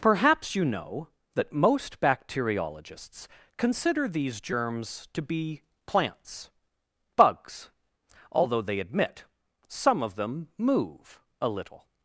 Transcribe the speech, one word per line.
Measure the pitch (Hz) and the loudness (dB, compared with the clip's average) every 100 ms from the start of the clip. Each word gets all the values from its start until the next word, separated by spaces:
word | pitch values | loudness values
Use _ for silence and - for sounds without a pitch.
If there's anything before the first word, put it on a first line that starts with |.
Perhaps | 220 196 262 311 - | 4 6 4 2 0
you | 196 | 0
know | 160 98 147 110 165 _ _ | 0 -2 -6 -10 -12 _ _
that | - - | -4 -2
most | 147 185 277 - - | 2 2 2 -4 0
bacteriologists | 147 131 - 139 117 101 80 76 80 82 - - - - _ - | 2 2 -2 -4 0 0 -2 -8 -16 -18 -18 -20 -20 -20 _ -2
consider | 240 247 339 302 269 | -2 0 -2 0 -2
these | 160 135 107 | -2 -4 -6
germs | - 120 117 117 113 - - | -4 -2 -2 -4 -8 -12 -10
to | - | -10
be | 143 165 160 156 _ _ - | -4 -4 -4 -8 _ _ 0
plants, | 196 135 - - - - _ _ _ _ _ _ - | 0 0 -6 -18 -18 -18 _ _ _ _ _ _ 6
bugs, | 170 85 - - - _ _ _ _ - - | 6 6 -16 -20 -20 _ _ _ _ -20 -4
although | - 127 117 | 0 2 0
they | 101 101 | -2 -4
admit | 92 160 - - - _ _ _ _ | -4 -2 -2 -4 -20 _ _ _ _
some | - 285 220 | 0 2 2
of | 113 | -2
them | 95 104 147 160 - | -4 -4 -6 -10 -4
move | 240 262 92 73 - - _ _ | 0 0 -2 -10 -20 -20 _ _
a | 123 | -4
little. | 101 85 - _ _ | -4 -8 -16 _ _